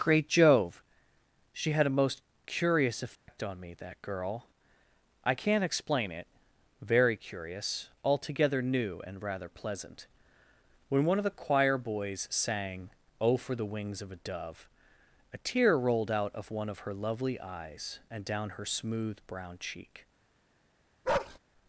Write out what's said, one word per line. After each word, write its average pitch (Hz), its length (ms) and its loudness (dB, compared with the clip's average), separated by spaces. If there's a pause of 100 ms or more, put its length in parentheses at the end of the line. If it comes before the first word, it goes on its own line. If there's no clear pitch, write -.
Great 156 260 4
Jove! 135 540 6 (720)
She - 200 -2
had 151 120 4
a 135 140 2
most 135 240 0 (240)
curious 160 560 0
effect - 400 -12
on 95 160 -6
me, 87 200 -12
that 92 220 -12
girl! 98 460 -6 (760)
I 131 120 2
can't 208 320 2
explain 127 480 -2
it 85 140 -10 (540)
very 117 360 4
curious, 90 720 -8 (160)
altogether 139 560 2
new, 123 440 0
and 95 160 -10
rather 95 280 -6
pleasant. - 580 -8 (800)
When 139 160 4
one 175 140 4
of 202 80 -2
the 196 120 -2
choir 135 400 2
boys 104 540 -4
sang 95 600 -4 (280)
'Oh 120 180 4
for 123 200 -6
the 110 80 -2
wings 104 360 -6
of 95 120 -10
a 87 100 -16
dove!' 82 460 -8 (640)
a - 60 -14
tear 233 360 4
rolled 120 360 2
out 104 220 0
of - 160 -10
one 107 200 -4
of - 180 -8
her 104 60 -4
lovely 113 440 -2
eyes 82 720 -12
and 110 140 -8
down 104 280 -4
her 101 140 -10
smooth 110 600 -4
brown 90 320 -10
cheek. - 460 -12 (1600)